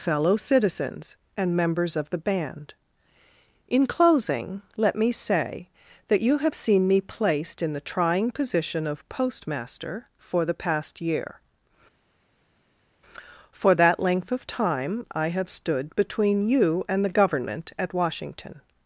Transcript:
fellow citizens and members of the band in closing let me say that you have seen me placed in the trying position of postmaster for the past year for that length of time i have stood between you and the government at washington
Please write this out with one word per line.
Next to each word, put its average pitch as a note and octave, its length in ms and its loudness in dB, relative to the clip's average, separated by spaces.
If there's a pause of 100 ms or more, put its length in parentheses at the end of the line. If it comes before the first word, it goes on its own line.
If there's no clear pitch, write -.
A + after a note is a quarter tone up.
fellow D#3+ 320 2
citizens G3 800 0 (200)
and F3+ 220 0
members E3+ 400 0
of D3 120 -4
the F3+ 80 -4
band D#3+ 560 -4 (920)
in C4 180 2
closing G3+ 760 2 (160)
let G#3+ 180 2
me A3+ 160 0
say F3 560 -2 (400)
that G#3+ 140 2
you C4 160 2
have D4 180 0
seen F#3+ 320 2
me G3 140 4
placed E3+ 600 -2
in D#3 120 -2
the C#3+ 80 -6
trying F#3 500 0
position E3 560 -2
of D3+ 220 -8
postmaster F3 1000 -6 (100)
for - 280 -2
the E3 80 -2
past D#3 480 -4
year E3 400 -4 (2000)
for F#3+ 240 4
that E3+ 240 6
length F3+ 320 0
of B3+ 160 -6
time F3 640 -2
i D#3+ 180 -2
have F3+ 220 -2
stood D3 460 -4
between G3+ 520 0
you F#3 400 2
and G3 160 0
the F#3+ 80 -2
government D3 680 0
at F#3 140 -4
washington D#3+ 680 -6 (240)